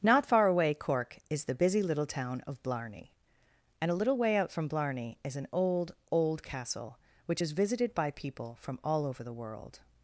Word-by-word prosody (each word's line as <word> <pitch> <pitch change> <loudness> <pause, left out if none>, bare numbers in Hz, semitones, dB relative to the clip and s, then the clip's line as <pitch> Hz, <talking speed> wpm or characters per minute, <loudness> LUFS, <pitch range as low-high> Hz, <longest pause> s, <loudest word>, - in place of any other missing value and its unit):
Not 250 +6 +8
far 220 -4 +7
away 175 -5 +5
Cork 130 -5 -2
is 150 -1 -1
the 130 - -2
busy 185 +10 +4
little 150 -5 0
town 125 -3 -4
of 135 -2 -9
Blarney. 115 -7 -6 0.7
And 160 +2 +1
a - - +2
little 240 +9 +2
way 225 -3 +4
out 195 -3 +2
from 160 -2 -2
Blarney 140 -6 -3
is 140 0 -6
an 140 -1 -6
old, 180 -1 +1 0.2
old 160 -1 +2
castle 130 -4 -6 0.3
which 170 0 +1
is 165 -3 0
visited 235 +8 +1
by 155 -3 +1
people 125 -5 -9
from 135 -2 -8
all 155 -1 +1
over 130 -3 -6
the 120 -1 -9
world. 110 - -11
150 Hz, 195 wpm, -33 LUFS, 130-180 Hz, 0.7 s, Not